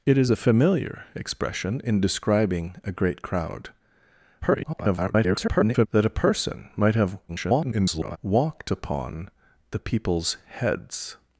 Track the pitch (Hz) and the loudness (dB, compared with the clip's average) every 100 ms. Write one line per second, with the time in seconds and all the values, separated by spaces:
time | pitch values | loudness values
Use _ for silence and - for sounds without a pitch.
0 | - 135 123 110 - 113 160 175 - - | 4 4 4 4 4 6 4 2 -2 -10
1 | - - - - - - 90 120 120 104 | -14 -12 -10 -4 -4 -4 -4 -4 0 2
2 | 92 - - 104 107 87 85 - - 90 | 2 0 2 2 2 0 -4 -8 -10 0
3 | 92 - - 90 80 - - _ _ _ | -2 -2 -4 -4 -4 -8 -14 _ _ _
4 | _ _ _ _ - - - - 104 90 | _ _ _ _ -2 -2 -2 -2 -2 0
5 | 92 110 110 98 - - 107 120 110 107 | 0 2 2 0 0 2 2 2 2 2
6 | 107 - - 214 - - - - 107 113 | 2 2 0 0 -4 -8 -12 0 2 4
7 | 98 98 - 87 90 131 143 113 95 80 | 0 -2 -10 -8 0 0 0 0 0 0
8 | - - 98 107 156 - - 95 - 73 | -6 -6 0 0 0 -4 -6 -4 -2 -4
9 | 64 80 95 _ _ _ _ 104 - 110 | -4 -8 -12 _ _ _ _ -8 -2 -2
10 | - 85 82 - _ - 117 - - - | 0 0 -2 -8 _ -4 -2 -2 -6 -12
11 | - - _ | -12 -16 _